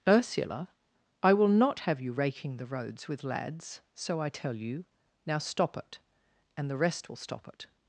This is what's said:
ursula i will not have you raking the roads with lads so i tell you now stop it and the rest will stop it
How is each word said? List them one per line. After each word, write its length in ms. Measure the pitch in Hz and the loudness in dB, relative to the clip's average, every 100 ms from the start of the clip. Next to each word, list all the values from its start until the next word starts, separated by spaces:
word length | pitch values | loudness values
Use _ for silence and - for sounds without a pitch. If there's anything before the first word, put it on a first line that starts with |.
| - | 6
ursula 600 | 220 240 - - 110 185 _ _ _ _ _ | 6 4 -4 -4 -6 -8 _ _ _ _ _
i 120 | 190 | 6
will 140 | 202 208 | 8 6
not 340 | 208 262 - | 6 4 2
have 200 | - 139 | -2 -2
you 100 | 127 | -2
raking 460 | 123 139 - 147 123 | 0 0 -2 -8 -8
the 80 | |
roads 420 | 123 131 113 113 - | -8 -6 -8 -10 -8
with 160 | 143 | -6
lads 580 | 135 120 - 160 - - _ | -4 -4 -6 -8 -12 -18 _
so 260 | - - 165 | -12 -6 -2
i 100 | 151 | -4
tell 260 | - 143 | -4 -6
you 300 | 113 113 139 180 _ _ _ | -4 -6 -8 -10 _ _ _
now 120 | - 151 | -4 -2
stop 400 | - - 175 - | -2 0 0 -2
it 220 | - - _ _ _ _ _ - | -12 -20 _ _ _ _ _ -6
and 120 | 143 | -4
the 80 | 135 | 2
rest 320 | 170 - - | 0 0 -12
will 80 | 120 | -14
stop 320 | - 117 - | -10 -12 -12
it 180 | _ - _ | _ -20 _